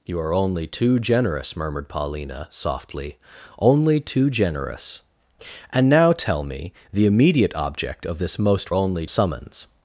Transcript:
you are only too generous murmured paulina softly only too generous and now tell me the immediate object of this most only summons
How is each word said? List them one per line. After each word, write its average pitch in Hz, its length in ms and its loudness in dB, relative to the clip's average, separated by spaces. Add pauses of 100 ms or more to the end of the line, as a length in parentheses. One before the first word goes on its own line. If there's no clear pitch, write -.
you 85 160 -6
are 80 140 -2
only 92 320 0
too 123 320 0
generous 113 580 0
murmured 73 320 -6
paulina 73 640 -8
softly - 680 -8 (400)
only 151 400 4
too 139 320 2
generous 76 720 -4 (680)
and 131 180 4
now 165 220 6
tell 82 300 0
me 69 320 -8 (180)
the 101 140 4
immediate 120 480 4
object 71 540 -6
of 85 100 -6
this 85 220 -4
most 101 340 0
only 92 340 0
summons - 600 -4 (160)